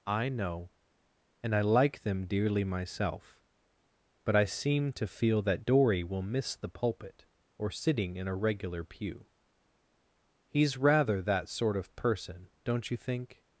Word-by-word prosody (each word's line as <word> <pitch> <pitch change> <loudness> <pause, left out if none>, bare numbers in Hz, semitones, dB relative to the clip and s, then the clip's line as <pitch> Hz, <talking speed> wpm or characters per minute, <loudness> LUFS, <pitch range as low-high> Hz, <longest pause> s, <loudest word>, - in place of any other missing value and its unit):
"I 110 +5 0
know, 90 -8 -5 0.7
and 115 -2 0
I 105 - +4
like 125 +7 +4
them 95 -4 -3
dearly 100 +1 +1
myself; 90 -1 -5 0.8
but 110 - +1
I 105 0 +7
seem 145 +7 0
to 110 - -3
feel 110 +2 +2
that 100 +1 0
Dorry 125 -8 +5
will 95 +2 -4
miss 120 +7 -2
the - - -8
pulpit 115 -5 -5 0.3
or 105 -1 -3
sitting 110 - -1
in 95 +1 -6
a 95 - -2
regular 95 -4 -2
pew. - - -9 1.2
He's 145 -2 +2
rather 145 -7 +5
that 95 -1 0
sort 110 -3 0
of 95 - -7
person, 95 -5 -3
don't 120 -1 -2
you 120 - -2
think?" 125 0 -7
105 Hz, 150 wpm, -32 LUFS, 95-125 Hz, 1.2 s, I